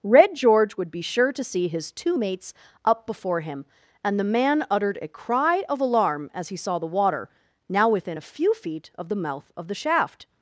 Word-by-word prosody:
Red 305 - +9
George 220 -7 +4
would 185 -2 -4
be 170 +1 -8
sure 245 +9 +2
to 280 -1 -6
see 180 -6 -2
his 160 -2 -6
two 345 0 -2
mates 190 - -4 0.3
up 225 0 +3
before 185 -6 -3
him, 145 -3 -10 0.4
and 200 0 0
the 200 - 0
man 265 +8 +2
uttered 200 0 +1
a 155 - -9
cry 300 - +1
of 285 -1 -3
alarm 215 - +1
as 180 -3 -8
he 190 - -8
saw 175 0 -3
the 165 - -6
water, 195 +3 0 0.4
now 205 +4 +4
within 180 -6 -1
a 155 - -10
few 360 - 0
feet 160 - -10
of 175 -1 -10
the 210 - -3
mouth 145 -6 -6
of 175 - -11
the 205 - -4
shaft. 320 +9 -1
200 Hz, 215 wpm, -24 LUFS, 170-250 Hz, 0.4 s, Red